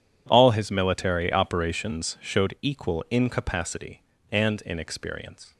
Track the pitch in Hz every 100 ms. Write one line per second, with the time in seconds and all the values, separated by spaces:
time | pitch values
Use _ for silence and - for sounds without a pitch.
0 | _ _ - 123 127 110 101 95 92 90
1 | 95 87 87 92 92 87 85 87 - 80
2 | - - - 104 98 - 143 139 - 82
3 | - 120 123 - - 87 85 - - -
4 | _ _ _ 104 110 107 - 85 78 -
5 | - - - 95 -